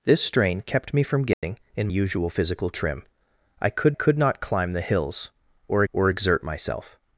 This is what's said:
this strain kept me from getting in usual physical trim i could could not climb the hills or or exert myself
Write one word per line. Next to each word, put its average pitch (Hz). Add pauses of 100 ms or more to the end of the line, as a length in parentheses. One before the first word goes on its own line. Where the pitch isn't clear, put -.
this 151
strain 95
kept -
me 143
from 139
getting 104 (160)
in 104
usual 92
physical 87
trim 76 (580)
i 104
could 151
could 147
not 147
climb 90
the 87
hills 82 (360)
or 101
or 95
exert 92
myself - (200)